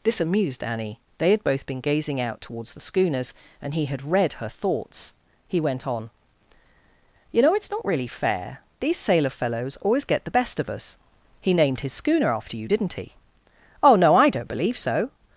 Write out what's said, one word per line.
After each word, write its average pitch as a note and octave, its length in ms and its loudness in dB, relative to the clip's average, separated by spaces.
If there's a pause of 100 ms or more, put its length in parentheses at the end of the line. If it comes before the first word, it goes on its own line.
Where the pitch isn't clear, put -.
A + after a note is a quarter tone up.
This A3+ 180 2
amused E3+ 420 0
Annie. A2+ 360 -6 (200)
They F3+ 120 4
had G#3+ 120 2
both C3+ 220 0
been C3 160 -8
gazing D3 380 -2
out A#2+ 220 -4
towards A#2 320 -8
the - 60 -16
schooners, D#3 540 0 (260)
and C#3+ 140 -8
he D#3+ 100 0
had C#3 260 -6
read F3+ 240 2
her A2+ 140 -8
thoughts. - 640 -4 (340)
He F3+ 140 -2
went C3+ 260 -4
on:" A#2 240 -6 (1200)
You A3+ 100 4
know D#4 120 4
it's G#4 160 -2
not A4 140 -6
really C#3 220 -2
fair. A2 540 -4 (200)
These D#4+ 180 0
sailor D#3+ 300 2
fellows B2 540 -4
always B3+ 240 0
get - 180 -2
the - 60 -8
best - 280 0
of - 120 -4
us. - 260 -4 (460)
He F#3 120 2
named C#3+ 280 2
his C3+ 100 -4
schooner D4+ 400 0
after - 240 -6
you, A2 140 -8
didn't G#3 260 0
he?"" - 220 -12 (680)
Oh, C4+ 120 10
no, F3 180 6
I B3+ 160 6
don't A#2+ 180 -4
believe D3 300 -2
so." D3 320 -2 (260)